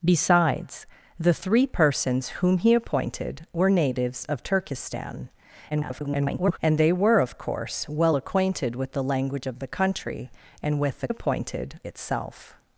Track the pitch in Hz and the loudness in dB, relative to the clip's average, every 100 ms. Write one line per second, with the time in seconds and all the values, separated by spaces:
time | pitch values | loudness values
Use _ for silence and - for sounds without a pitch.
0 | 165 170 - 175 160 120 - - - - | 4 2 6 4 4 0 -6 -16 -20 -20
1 | _ - 165 165 185 226 262 - 151 139 | _ 0 2 2 2 2 2 4 2 2
2 | - 127 - - 180 185 214 233 233 147 | 0 -2 -2 -2 2 4 4 4 2 -2
3 | - - 127 139 160 170 190 190 143 127 | -2 -4 -6 -6 -8 0 4 4 2 0
4 | 123 123 - 143 - 190 - 131 - 120 | -2 -4 -6 -6 0 -2 -2 -8 -6 -8
5 | - - 127 _ _ - - 151 - - | -8 -10 -12 _ _ -20 -4 -4 -2 -6
6 | 143 143 139 127 190 - 160 156 160 180 | -4 0 0 0 0 2 0 4 4 4
7 | 208 220 127 - - - 110 - - 151 | 4 4 2 -4 -6 -4 -6 -8 -6 0
8 | 165 143 - 190 190 185 123 120 131 143 | 2 2 0 0 0 0 -4 -4 -4 -2
9 | 131 135 135 139 135 120 131 - 190 190 | -2 0 -2 -4 -6 -8 -10 -2 -2 0
10 | - - 123 - - - 147 147 143 - | -6 -8 -10 -16 -20 -6 -2 0 0 -2
11 | 131 233 - 123 - - - - - - | -6 -2 -2 -2 -4 -6 -8 -10 -14 -12
12 | - 123 113 - - - _ | -6 -4 -4 -12 -20 -20 _